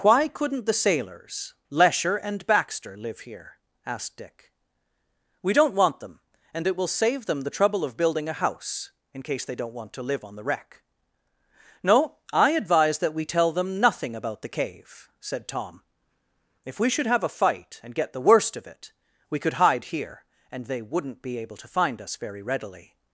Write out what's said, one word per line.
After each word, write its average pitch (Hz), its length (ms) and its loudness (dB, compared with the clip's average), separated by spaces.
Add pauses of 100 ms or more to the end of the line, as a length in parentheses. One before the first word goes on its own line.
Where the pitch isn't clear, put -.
"Why 254 260 6
couldn't 269 380 -4
the 220 80 0
sailors, 110 800 -2 (160)
Lesher, 170 480 4
and 208 300 -6
Baxter 147 500 -2
live 110 240 -8
here?" 95 380 -18 (260)
asked - 320 -8
Dick. - 340 -18 (920)
"We 190 100 2
don't 269 220 4
want 185 240 4
them, 92 220 -14 (340)
and 160 100 -4
it 185 100 0
will 180 120 -2
save 240 400 0
them 143 140 -2
the 135 100 -4
trouble 196 320 2
of 123 140 -6
building 160 300 0
a 156 140 -6
house, - 480 -4 (240)
in 131 80 -12
case 131 240 -6
they 131 80 -8
don't 120 220 -6
want 113 180 -10
to 131 100 -10
live 131 200 -4
on 104 120 -16
the 104 80 -12
wreck." - 380 -4 (1000)
"No, 240 340 4 (160)
I 202 180 6
advise 165 460 2
that 160 160 0
we 156 140 -4
tell 170 240 4
them 185 280 -4
nothing 190 360 0
about 110 260 -6
the 123 80 -10
cave," - 600 -6 (100)
said - 280 -8
Tom. 101 360 -8 (800)
"If - 160 -12
we 240 80 4
should 269 180 -2
have 233 180 2
a 156 100 -4
fight 127 500 0
and 120 120 -10
get - 180 -2
the 131 100 -6
worst 208 320 6
of 113 100 -10
it, - 280 -20 (340)
we 151 100 -4
could 147 160 0
hide 143 320 2
here 127 380 -8 (280)
and 127 140 -10
they 123 160 -6
wouldn't 135 400 -6
be 123 160 -6
able 110 200 -10
to - 100 -18
find 147 320 -2
us 98 160 -10
very 101 260 -10
readily." 101 540 -8 (180)